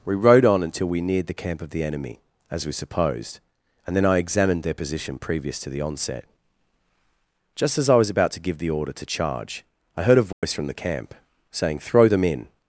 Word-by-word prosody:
We 100 - -2
rode 120 +5 +8
on 100 -5 +5
until 85 +3 -4
we 85 0 -2
neared 95 -1 -1
the - - -6
camp 85 -3 -7
of 85 - -10
the 80 +1 -4
enemy, 75 -4 -7 0.3
as - - -5
we - - -5
supposed, - - -4 0.5
and 90 - -5
then 95 0 +3
I 95 -1 +4
examined 90 -1 +1
their 80 - -2
position 75 -4 -7
previous 75 -2 -5
to - - -9
the 70 +2 -6
onset. 75 -1 -5 1.3
Just 150 -1 0
as 145 -2 +1
I 130 - +9
was 115 -3 +5
about 105 - +2
to - - -7
give 90 -4 -5
the 85 - -3
order 75 -3 -3
to - - -12
charge, - - -5 0.3
I - - -3
heard 125 +1 +7
a 125 - +7
voice 95 -2 -5
from 75 - -5
the 65 - -7
camp, - - -6 0.4
saying," 75 -2 -3
Throw 115 +8 +6
them 100 -4 +2
in 85 -4 -2
85 Hz, 220 wpm, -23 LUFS, 75-100 Hz, 1.3 s, I